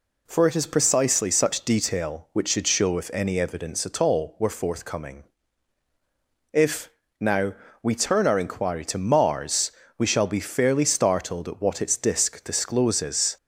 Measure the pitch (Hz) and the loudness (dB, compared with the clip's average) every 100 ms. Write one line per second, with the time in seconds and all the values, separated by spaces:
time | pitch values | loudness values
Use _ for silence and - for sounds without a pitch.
0 | _ _ _ - 165 165 147 156 - 131 | _ _ _ 2 2 2 0 0 2 2
1 | 131 - 101 - 117 - - 110 - 90 | 2 0 0 2 0 0 0 0 2 -2
2 | 80 78 _ 107 - 104 92 - 98 87 | -4 -8 _ -2 0 -2 0 2 2 0
3 | - 98 98 92 87 87 82 78 - - | -4 -4 -2 0 -2 -4 -8 -6 -6 -2
4 | 160 87 78 _ 107 - 90 82 - 85 | 0 0 -2 _ -4 -2 -4 -4 -8 -8
5 | 73 67 - _ _ _ _ _ _ _ | -10 -14 -20 _ _ _ _ _ _ _
6 | _ _ _ _ _ 151 156 - - _ | _ _ _ _ _ 2 2 0 -12 _
7 | _ _ 107 98 98 95 - _ 117 113 | _ _ 0 2 0 -4 -20 _ -2 -2
8 | - 196 156 101 90 - 92 82 78 98 | 0 2 4 2 -2 -4 -4 -4 -6 -4
9 | 95 151 101 71 76 - - - _ - | 2 4 4 0 -4 -2 -4 -8 _ -2
10 | 113 110 101 101 - - 127 139 147 - | 0 2 2 -2 -2 2 2 4 0 2
11 | 101 92 - 87 87 - 101 - - - | 2 2 -2 -8 -8 -2 -2 0 -4 0
12 | 113 92 - - - - - 120 123 104 | 0 0 -2 -4 -6 -6 -2 0 2 0
13 | 76 71 - - | -2 -2 -2 -4